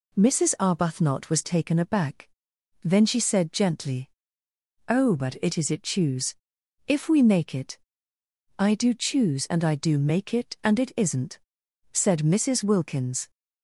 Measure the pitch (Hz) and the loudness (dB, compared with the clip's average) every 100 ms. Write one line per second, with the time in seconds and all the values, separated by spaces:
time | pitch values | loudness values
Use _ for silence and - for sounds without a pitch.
0 | _ - 220 - 349 - 190 170 170 - | _ 2 2 4 -2 0 0 0 -2 0
1 | 156 131 - 160 - 175 - 165 170 208 | 0 0 -2 -4 0 -2 0 -2 0 -2
2 | 139 - - _ _ _ _ _ 165 196 | -2 -6 -20 _ _ _ _ _ 0 4
3 | 214 240 - 202 165 - 196 156 135 127 | 4 2 0 0 0 0 0 0 -6 -6
4 | 131 _ _ _ _ _ _ _ - 247 | -8 _ _ _ _ _ _ _ -2 2
5 | 262 147 131 - 175 170 151 151 - - | 2 0 -2 -4 -4 -2 -4 -4 -4 -2
6 | 156 127 - - _ _ _ _ - 285 | 0 -2 -6 -10 _ _ _ _ -4 -4
7 | - 311 233 190 151 131 131 - _ _ | 2 4 4 4 0 -8 -10 -16 _ _
8 | _ _ _ _ _ - 202 214 240 233 | _ _ _ _ _ -2 0 2 0 0
9 | - 285 208 139 - 170 160 147 165 147 | -2 0 0 0 -2 -2 0 0 0 0
10 | 143 170 - 233 - - 214 214 254 - | 2 0 -2 -6 -6 -6 0 0 0 -2
11 | 190 127 123 - _ _ _ _ _ - | -2 -2 -6 -12 _ _ _ _ _ -2
12 | 214 165 151 202 - 247 202 202 156 143 | 0 2 2 0 0 -2 0 0 0 -4
13 | 127 127 - _ _ _ | -4 -6 -10 _ _ _